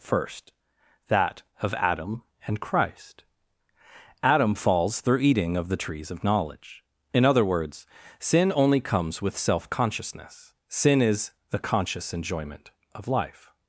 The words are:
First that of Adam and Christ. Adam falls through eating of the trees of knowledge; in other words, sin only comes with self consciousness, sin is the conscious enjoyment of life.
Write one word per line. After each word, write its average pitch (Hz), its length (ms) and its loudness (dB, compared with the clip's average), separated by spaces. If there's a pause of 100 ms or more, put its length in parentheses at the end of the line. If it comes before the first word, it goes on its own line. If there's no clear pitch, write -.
First - 500 -6 (580)
that 98 340 0 (180)
of 98 140 -4
Adam 90 480 -2 (240)
and 107 120 -4
Christ. - 640 -4 (1000)
Adam 131 320 4
falls 95 440 0
through 123 200 2
eating 110 360 2
of 87 140 -2
the 92 80 0
trees 78 320 -10
of 87 140 -8
knowledge; 98 600 -4 (300)
in 123 100 4
other 127 220 6
words, 85 400 -2 (340)
sin 180 340 2
only 139 260 4
comes 85 420 -2
with 98 160 -4
self 87 300 -2
consciousness, - 840 -6 (160)
sin 143 320 2
is 107 300 0 (180)
the 104 100 -4
conscious - 540 -4
enjoyment 80 560 -8 (260)
of 104 140 -12
life. 104 400 -4 (180)